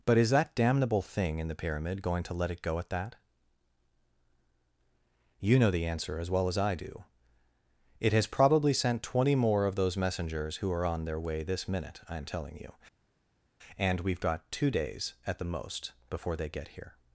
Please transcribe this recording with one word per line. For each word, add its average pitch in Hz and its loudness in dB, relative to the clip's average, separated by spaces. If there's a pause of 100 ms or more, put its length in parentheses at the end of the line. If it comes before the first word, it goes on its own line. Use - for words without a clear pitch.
But 117 6
is 113 6
that 139 2
damnable 120 4
thing 80 -2
in 80 -2
the 80 -4
pyramid 82 -4
going 87 0
to - -8
let 87 -2
it 87 -10
go 82 -2
at 82 -8
that? 92 -4 (2250)
You 107 6
know 113 6
the 85 0
answer 82 -4
as 85 -4
well 92 2
as 90 -2
I 98 2
do. - -12 (960)
It 110 2
has 107 4
probably 143 4
sent 120 0
twenty 135 2
more 110 4
of 98 0
those 92 2
messengers 80 -2
who 98 -2
are 87 0
on 82 -2
their 80 -2
way 80 -4
this 90 -4
minute, 92 -4
I 82 -6
am 73 -6
telling 78 -8
you; - -14 (1040)
and 92 0
we've 90 -2
got 80 -2
two 147 0
days 76 -4 (140)
at 95 -4
the 87 -4
most 85 -6 (180)
before 82 -4
they 78 -4
get 78 -10
here." - -16 (200)